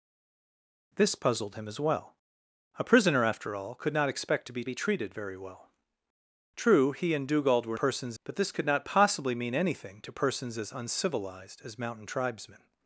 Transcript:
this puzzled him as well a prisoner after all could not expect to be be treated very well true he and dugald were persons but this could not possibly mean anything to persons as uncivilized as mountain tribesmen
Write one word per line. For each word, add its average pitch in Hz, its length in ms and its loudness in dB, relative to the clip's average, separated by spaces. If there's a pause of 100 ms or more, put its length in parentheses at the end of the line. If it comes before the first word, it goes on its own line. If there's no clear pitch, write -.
(960)
this 202 180 4
puzzled 110 400 -2
him 107 120 -10
as 107 140 -8
well 147 340 -2 (640)
a - 60 -2
prisoner 175 400 6
after 110 300 0
all 101 200 -6
could - 180 -2
not 147 160 2
expect - 380 -2
to 123 60 -12
be 120 120 -6
be 123 120 -6
treated 131 400 -2
very 98 220 -8
well 92 320 -14 (880)
true 143 360 6
he 165 220 -2
and 139 120 -2
dugald 131 400 2
were 113 120 -4
persons 123 520 -2
but - 120 -8
this - 160 -2
could 151 120 -4
not 143 200 0
possibly 165 500 4
mean 120 200 -4
anything 110 480 -2
to 127 100 -14
persons 120 460 -2
as 107 140 -8
uncivilized 107 920 -6
as 117 140 -12
mountain 117 280 -8
tribesmen 120 520 -6 (260)